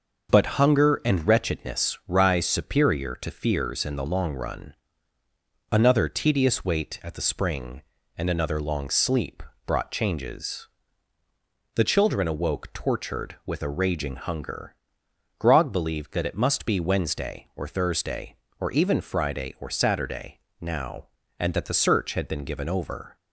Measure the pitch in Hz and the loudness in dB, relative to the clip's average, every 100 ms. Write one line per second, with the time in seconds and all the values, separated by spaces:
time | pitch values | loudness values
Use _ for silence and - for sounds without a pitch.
0 | _ _ _ 107 - - 143 143 147 135 | _ _ _ 4 4 2 4 6 4 4
1 | - 92 80 113 - - - - - - | 2 2 6 4 4 -4 -4 -4 -4 -4
2 | - 92 95 90 - - - 139 147 73 | 0 4 6 4 0 -4 0 2 4 2
3 | 67 60 - - 117 87 62 60 76 71 | -4 -6 -10 -2 0 0 -2 -4 -4 -4
4 | 71 92 85 67 58 50 50 - _ _ | -2 0 0 -2 -6 -8 -14 -18 _ _
5 | _ _ _ _ _ _ _ 110 123 120 | _ _ _ _ _ _ _ 4 6 4
6 | 78 - 151 143 131 - 92 80 76 - | 0 0 0 2 2 2 -2 -2 -2 -10
7 | 85 - - - 95 71 62 65 _ _ | -10 -4 -4 -2 -2 -2 -6 -12 _ _
8 | _ - 87 85 80 78 76 73 69 - | _ -4 -2 0 0 0 -2 -4 -2 -2
9 | - 131 87 - - _ - 73 - - | 2 0 0 -8 -16 _ -2 -2 -2 -2
10 | 110 80 64 53 - - - _ _ _ | -2 -2 -6 -8 -10 -12 -16 _ _ _
11 | _ _ _ _ _ _ _ - 110 - | _ _ _ _ _ _ _ -2 2 4
12 | 208 113 85 78 82 71 - - - 120 | 2 2 0 0 0 -2 -6 -6 -4 -4
13 | - 60 55 - - 80 73 73 95 85 | -4 -8 -8 -10 -8 -6 -4 0 0 0
14 | 71 67 - 80 - 50 - _ _ _ | -4 -6 -6 -6 -6 -10 -12 _ _ _
15 | _ _ _ _ 113 139 156 92 80 78 | _ _ _ _ 6 6 6 0 0 -2
16 | 76 90 78 92 127 - - 98 82 98 | -4 -4 -4 0 0 0 -2 0 2 0
17 | 80 - 62 50 - - 76 95 90 82 | 0 -4 -6 -8 -16 -10 -6 -2 0 0
18 | - 58 53 _ _ _ 90 139 185 147 | -4 -6 -8 _ _ _ -2 0 2 0
19 | - 87 76 71 67 - - - 117 95 | 0 -2 0 -2 -8 -8 -8 0 0 0
20 | 69 60 - - _ _ 85 78 64 50 | -4 -6 -10 -18 _ _ -6 -4 -6 -10
21 | - _ _ _ 87 92 - 110 - 139 | -16 _ _ _ -2 -2 -2 -2 2 0
22 | - - 76 76 69 73 73 92 80 - | 0 -6 -4 -6 -4 -4 -2 -2 -4 -10
23 | - - _ | -12 -20 _